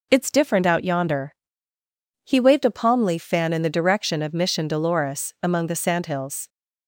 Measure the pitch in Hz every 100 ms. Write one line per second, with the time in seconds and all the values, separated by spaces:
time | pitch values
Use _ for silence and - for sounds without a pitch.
0 | _ 262 - 262 302 196 180 165 185 175
1 | 175 143 139 _ _ _ _ _ _ _
2 | _ _ - 262 247 285 247 - 226 247
3 | 208 165 - 170 165 165 160 170 175 208
4 | - 156 151 165 180 - 156 156 165 170
5 | 143 139 - _ 180 175 165 165 - 175
6 | 165 139 139 - - _ _ _